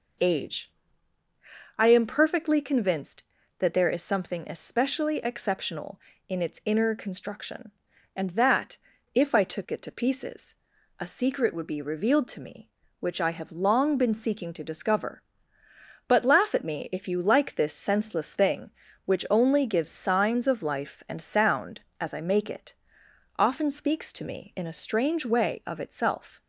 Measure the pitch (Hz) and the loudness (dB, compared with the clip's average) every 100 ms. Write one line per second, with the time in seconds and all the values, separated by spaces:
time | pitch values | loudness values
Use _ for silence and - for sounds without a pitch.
0 | _ _ 180 156 - - - _ _ _ | _ _ 0 0 -4 -10 -10 _ _ _
1 | _ _ _ _ - - - - 226 233 | _ _ _ _ -20 -20 -16 2 6 6
2 | 226 - 311 339 320 302 285 269 190 160 | 6 2 4 2 2 0 2 0 2 0
3 | 139 - _ _ _ _ 180 180 175 170 | -4 -12 _ _ _ _ 0 2 2 0
4 | - 196 180 175 - 170 - - 269 - | -2 -4 -2 -8 -8 -10 -4 0 0 0
5 | 302 302 240 240 - 190 - 160 - - | 0 -2 -4 -4 -4 -2 -4 -6 -10 -14
6 | _ _ _ 185 170 - - 214 226 220 | _ _ _ -4 -4 -4 0 0 0 -2
7 | 202 185 - 202 - - 208 _ _ _ | -6 -6 -8 -10 -12 -12 -14 _ _ _
8 | _ - 190 180 262 196 - - _ _ | _ -6 -4 2 2 2 -2 -18 _ _
9 | _ 247 277 226 185 - - - - - | _ 0 4 2 2 -4 -4 -8 -8 -2
10 | 247 269 - - - - _ _ _ _ | -2 -2 -6 -10 -14 -16 _ _ _ _
11 | 175 - 254 262 247 165 160 151 143 156 | -8 -2 -2 2 0 0 -4 -6 -4 -2
12 | 214 294 247 - 127 - - _ _ _ | 2 2 2 -10 -12 -16 -20 _ _ _
13 | 175 - 170 170 156 156 196 233 294 277 | -6 -2 -4 -4 -10 -2 2 4 2 2
14 | 240 220 226 214 170 170 180 160 - 214 | 2 0 -2 -4 -8 -8 -8 -4 0 0
15 | - - _ _ _ _ _ - - - | 0 -12 _ _ _ _ _ -20 -20 -20
16 | _ 247 247 320 415 - 165 151 - 185 | _ 4 6 4 4 0 -2 -6 -6 -8
17 | - 180 175 262 285 - 151 - - 208 | -4 0 4 4 2 0 0 0 0 0
18 | - 170 - - 190 - - _ - _ | 0 -4 -4 0 0 0 -8 _ -20 _
19 | - 185 - 220 262 285 247 175 160 - | -2 -2 2 4 4 4 2 0 0 -2
20 | - 185 208 240 262 240 151 139 143 - | 2 2 2 2 0 0 -2 -4 -6 -14
21 | - 160 - 208 214 135 90 - _ _ | -10 -8 -2 2 2 0 -4 -14 _ _
22 | 160 147 170 208 208 - - _ _ _ | -6 -4 0 0 0 -12 -14 _ _ _
23 | _ _ _ - 220 262 302 277 277 311 | _ _ _ 0 0 2 -2 0 -2 -2
24 | - - - - - - 170 165 - 220 | -2 -4 -8 -10 -10 -8 -6 -4 -2 0
25 | 277 330 247 233 175 - - 170 - - | 0 0 0 0 0 -2 -8 -8 -8 -2
26 | 226 - - - | -2 -2 -10 -20